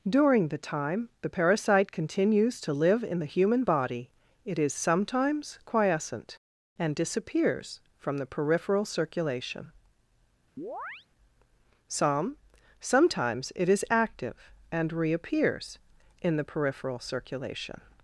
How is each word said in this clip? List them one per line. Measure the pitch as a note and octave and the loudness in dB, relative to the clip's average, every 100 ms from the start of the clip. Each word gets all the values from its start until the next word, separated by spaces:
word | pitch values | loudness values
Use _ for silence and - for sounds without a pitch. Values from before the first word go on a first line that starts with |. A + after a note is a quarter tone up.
| G3+ | 2
During | B3+ D4 B3 D#3 | 4 6 6 2
the | D3 | -2
time | - D3+ C#3+ F#3+ A#3 _ | -6 -4 -2 -4 -6 _
the | D#3 | -6
parasite | - E3+ G#3 - G3 G3+ | 2 4 4 4 4 4
continues | - D#3 - G3 G#3+ A3+ - | -2 -4 2 4 4 2 0
to | - | -4
live | C#3+ E3 A3+ | 2 4 2
in | A3+ F3 | 0 -4
the | D3+ | -2
human | F3+ F#3+ B3 | 2 2 2
body | A#3 D3+ B2+ A#2+ B2+ _ _ _ | 2 2 0 -6 -10 _ _ _
it | - E3 | -6 0
is | D3 | 0
sometimes | - - E3+ G3+ B3+ C#4 D4+ D4 - | 0 0 2 0 0 0 -2 -6 -18
quiescent | - A3+ G3+ D#3 - A2+ - - _ _ _ - | -2 2 2 0 -4 -10 -12 -20 _ _ _ -4
and | E3 | -4
disappears | D3 D#3+ A3+ - D#4+ C4+ C3 - - _ _ | -2 -2 -2 -2 0 0 -2 -8 -18 _ _
from | - C#3+ | -6 -6
the | C3 | -6
peripheral | - D3 E3 - G3+ | -4 0 0 2 -2
circulation; | G#3 - D#3+ - D#3+ B2+ - - E3 - _ _ _ _ _ _ _ - C4+ F4 D#5 C6+ _ _ _ _ _ _ _ _ _ | -2 -4 -4 -2 -4 -4 -8 -12 -16 -20 _ _ _ _ _ _ _ -14 -10 -10 -12 -14 _ _ _ _ _ _ _ _ _
some | - D#3 C#3+ G3 D4 _ - _ _ | -2 0 0 -4 -8 _ -20 _ _
sometimes | - B3+ E4+ F#3+ A#2+ A2+ C3+ - | 2 4 4 2 -2 -2 -6 -2
it | F3+ | 2
is | G3+ - | 2 2
active | A3+ A3 - A#2+ - - - - | 2 0 -4 -8 -8 -20 -20 -6
and | E3 D#3+ | -2 -2
reappears | E3 D#3+ E3 - D#4 G#3+ - - - _ - - _ | 0 0 0 -2 0 2 0 -10 -18 _ -20 -20 _
in | F3+ D#3 | 0 0
the | |
peripheral | C#3+ D#3+ C#3+ C3+ C3+ B2 | -2 0 -2 -2 -6 -6
circulation. | - B2+ - C3 C3 - - - - _ | -6 -8 -6 -8 -8 -8 -10 -14 -18 _